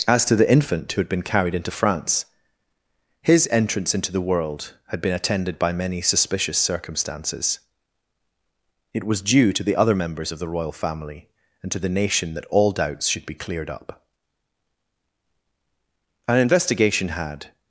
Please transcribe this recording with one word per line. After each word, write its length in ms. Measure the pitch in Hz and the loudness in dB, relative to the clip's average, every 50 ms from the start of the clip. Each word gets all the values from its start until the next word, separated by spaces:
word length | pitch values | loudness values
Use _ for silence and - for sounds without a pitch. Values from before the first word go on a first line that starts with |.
| - | 6
As 180 | - 120 120 - | 4 4 4 4
to 100 | - 120 | 4 6
the 160 | 101 113 - | 6 6 8
infant 400 | 127 151 143 - - 82 80 - | 6 4 6 2 -4 -4 -4 -4
who 100 | - 104 | -2 -2
had 80 | 90 - | -2 0
been 120 | 95 90 | -2 -4
carried 340 | 87 - - 101 92 90 85 | -2 0 2 2 2 2 -2
into 160 | 90 85 92 | -2 -4 -6
France, 540 | - - - 104 95 80 73 - - - - _ _ _ _ _ _ _ _ _ _ _ _ _ _ _ _ _ _ _ | -2 0 2 2 2 0 -2 -2 -4 -4 -4 _ _ _ _ _ _ _ _ _ _ _ _ _ _ _ _ _ _ _
his 260 | _ - 170 165 160 - | _ 4 4 4 4 2
entrance 420 | - 113 113 104 - 104 90 - - | 2 0 0 0 -2 -4 -2 -2 -2
into 180 | 98 87 - | -2 -4 -2
the 100 | 90 95 | -2 -2
world 520 | 90 90 92 87 80 78 76 73 - - - _ _ | 0 0 0 0 0 -4 -6 -8 -12 -16 -16 _ _
had 120 | - - 87 | -8 -6 -2
been 140 | 82 98 90 | -2 -2 -2
attended 460 | 90 - - 107 98 92 90 82 - | -2 -2 -2 0 0 -2 -4 -2 0
by 120 | 87 85 | 0 0
many 300 | 87 87 90 92 90 90 | 0 -2 -4 -4 -4 -2
suspicious 560 | - - 107 - - - 95 95 - - 80 | -2 0 0 0 0 0 -2 -2 -2 -2 -2
circumstances. 1000 | - - - 90 85 - - 78 - - - 73 76 76 - 73 67 - - - - _ _ _ _ _ _ _ _ _ _ _ _ _ _ _ _ _ _ _ _ _ _ _ _ _ _ - | -2 -2 -2 -2 -4 -6 -8 -6 -6 -6 -6 -8 -8 -8 -8 -6 -4 -4 -4 -4 -4 _ _ _ _ _ _ _ _ _ _ _ _ _ _ _ _ _ _ _ _ _ _ _ _ _ _ -8
It 100 | 113 92 | -6 -2
was 180 | 107 107 95 | -2 -4 -2
due 320 | 92 104 123 139 127 101 92 | 0 4 4 6 6 6 2
to 100 | - 95 | 2 0
the 120 | 101 90 | 0 2
other 200 | 85 110 113 104 | 4 4 4 2
members 360 | 95 87 85 80 78 80 - | 0 0 -4 -4 -6 -8 -8
of 80 | 85 76 | -6 -8
the 80 | 87 | -6
royal 240 | 82 85 85 82 78 | -6 -4 -4 -4 -6
family 560 | - - - 82 78 78 78 73 76 73 - _ _ _ _ _ _ _ | -6 -6 -6 -6 -4 -6 -10 -12 -14 -16 -20 _ _ _ _ _ _ _
and 100 | - 90 | -10 -8
to 80 | - 95 | -6 -4
the 100 | 85 92 | -2 -2
nation 440 | 90 98 104 101 - - - 82 80 | 0 0 0 0 -2 -4 -4 -4 -8
that 120 | 78 - | -10 -8
all 260 | - - 101 104 104 | 0 2 4 4 4
doubts 360 | 95 - 80 73 71 - - | 2 -2 -4 -4 -4 -4 -4
should 200 | - - - - | -4 -4 -4 -6
be 80 | - - | -12 -12
cleared 340 | - - - 90 82 78 76 | -10 -8 -6 -6 -6 -6 -8
up. 320 | 69 - - - - _ _ _ _ _ _ _ _ _ _ _ _ _ _ _ _ _ _ _ _ _ _ _ _ _ _ _ _ _ _ _ _ _ _ _ _ _ _ _ _ _ _ _ _ _ _ | -10 -12 -12 -16 -18 _ _ _ _ _ _ _ _ _ _ _ _ _ _ _ _ _ _ _ _ _ _ _ _ _ _ _ _ _ _ _ _ _ _ _ _ _ _ _ _ _ _ _ _ _ _
An 100 | - 120 | 2 4
investigation 720 | 127 127 123 175 175 175 - 117 98 110 104 - - 95 87 | 4 4 4 4 2 2 0 2 4 4 4 4 0 -2 -4
had 420 | 78 85 82 76 76 71 - - _ _ _ _ | -4 -6 -6 -8 -8 -12 -16 -20 _ _ _ _